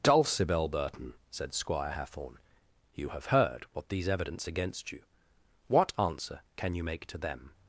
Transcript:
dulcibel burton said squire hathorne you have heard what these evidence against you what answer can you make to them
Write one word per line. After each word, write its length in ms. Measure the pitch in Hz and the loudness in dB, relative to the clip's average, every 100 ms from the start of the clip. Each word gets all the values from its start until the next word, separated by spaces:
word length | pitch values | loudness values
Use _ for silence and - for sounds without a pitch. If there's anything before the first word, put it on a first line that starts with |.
dulcibel 640 | - 147 143 - 87 82 80 | 8 8 6 2 2 2 2
burton 460 | 73 69 - 64 - _ | -2 -4 -6 -14 -14 _
said 240 | - 67 | -10 -6
squire 380 | - - 76 71 | -6 -2 -2 -2
hathorne 480 | 71 69 - 65 57 _ _ _ _ _ | -4 -8 -8 -12 -14 _ _ _ _ _
you 140 | - 71 | -8 -6
have 180 | - - | -6 4
heard 400 | 135 90 62 - | 4 4 0 -10
what 160 | - - | -12 -4
these 200 | 95 90 | -4 0
evidence 380 | 95 87 - - | -2 -2 -6 -4
against 460 | 82 90 - - | -2 -2 -4 -12
you 100 | - _ _ _ _ _ _ _ | -14 _ _ _ _ _ _ _
what 240 | 135 185 - | 4 4 2
answer 420 | 95 71 - 71 _ - | 0 0 -10 -12 _ -4
can 180 | 92 | -2
you 100 | 87 | 0
make 220 | 82 82 - | -2 -6 -8
to 100 | - | -6
them 340 | 80 65 67 - | -6 -6 -12 -20